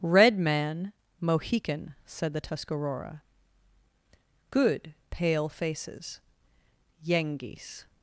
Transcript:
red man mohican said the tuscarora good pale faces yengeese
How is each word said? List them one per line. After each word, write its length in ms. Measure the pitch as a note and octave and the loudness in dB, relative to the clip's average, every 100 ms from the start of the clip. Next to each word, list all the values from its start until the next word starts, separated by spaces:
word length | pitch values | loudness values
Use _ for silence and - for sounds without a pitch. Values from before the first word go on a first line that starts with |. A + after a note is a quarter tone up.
red 360 | E3+ F#3 A#3 G3+ | 6 8 8 8
man 560 | D#3+ D3 D3+ D#3+ G3 _ _ _ | 2 2 0 -4 -8 _ _ _
mohican 720 | E3+ D#3+ - A#3 - D3+ B2+ - | 0 0 2 -2 -2 -6 -8 -18
said 280 | - - D#3+ | -20 -6 -4
the 80 | D3+ | -4
tuscarora 840 | - D3+ - D3+ D3 C3 - D3+ _ _ _ _ _ _ _ _ _ _ _ _ _ | -8 -10 -6 -4 -4 -6 -8 -14 _ _ _ _ _ _ _ _ _ _ _ _ _
good 440 | C4 B3 C3+ D#3+ - _ | 2 2 0 -8 -20 _
pale 380 | - E3+ D#3 D3+ | -4 0 0 -2
faces 720 | - E3 D3+ - - - - _ _ _ _ _ _ _ _ | -4 -6 -6 -10 -14 -14 -16 _ _ _ _ _ _ _ _
yengeese 800 | D#3+ E3+ D#3 C#3+ A#2+ - - - - _ | -2 0 0 -6 -10 -14 -16 -18 -20 _